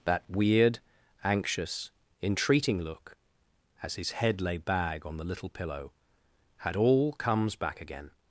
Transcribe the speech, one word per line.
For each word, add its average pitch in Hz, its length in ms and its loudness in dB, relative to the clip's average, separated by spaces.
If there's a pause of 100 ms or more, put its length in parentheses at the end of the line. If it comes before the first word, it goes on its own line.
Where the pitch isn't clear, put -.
That 87 240 0
weird, 110 500 4 (440)
anxious, 98 680 -2 (300)
entreating 101 600 2
look, - 360 -12 (680)
as 76 120 -6
his 90 160 -6
head 107 300 0
lay 87 160 -2
bag 82 480 -2
on 78 120 -8
the 78 60 -6
little 90 260 -6
pillow, 71 420 -8 (680)
had 87 180 -6
all 131 380 4
comes 110 420 0
back - 260 -6
again. 73 300 -12 (200)